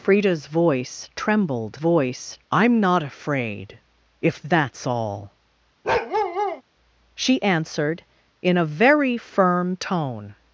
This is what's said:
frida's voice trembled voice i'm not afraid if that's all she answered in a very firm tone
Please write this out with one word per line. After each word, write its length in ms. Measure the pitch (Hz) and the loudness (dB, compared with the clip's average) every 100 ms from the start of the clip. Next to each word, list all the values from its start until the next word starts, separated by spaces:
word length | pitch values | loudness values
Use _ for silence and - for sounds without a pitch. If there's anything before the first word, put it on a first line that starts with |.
frida's 460 | - 202 196 165 139 | 4 2 2 -2 -2
voice 640 | 160 170 131 - - - | 2 2 2 -4 -12 -16
trembled 640 | - - 214 180 123 110 131 | -6 0 0 0 -2 -6 -2
voice 640 | 165 170 127 123 - - _ | 2 2 2 -4 -14 -20 _
i'm 280 | 147 226 233 | 2 4 4
not 240 | 190 180 | 2 2
afraid 760 | 143 - - 139 117 101 95 - _ _ _ _ | -2 -8 -4 -2 -4 -8 -14 -18 _ _ _ _
if 220 | 160 - | -2 -2
that's 440 | 147 170 139 - 135 | 0 2 2 -4 -4
all 480 | 120 110 101 101 _ _ _ _ _ - 466 453 415 381 349 403 294 _ _ _ _ _ | -2 -2 -6 -12 _ _ _ _ _ -2 -2 0 -2 -2 -2 -4 -6 _ _ _ _ _
she 260 | - - 262 | -6 -2 0
answered 640 | 202 165 160 - 147 170 _ _ _ _ | 2 0 -2 -4 -4 -4 _ _ _ _
in 160 | 180 180 | 0 2
a 80 | 160 | 0
very 500 | 151 240 302 269 233 | 2 4 4 2 -2
firm 580 | - - 185 180 180 180 | -4 2 4 2 -2 -4
tone 580 | - 180 143 113 101 101 _ | -4 -4 -4 -6 -12 -18 _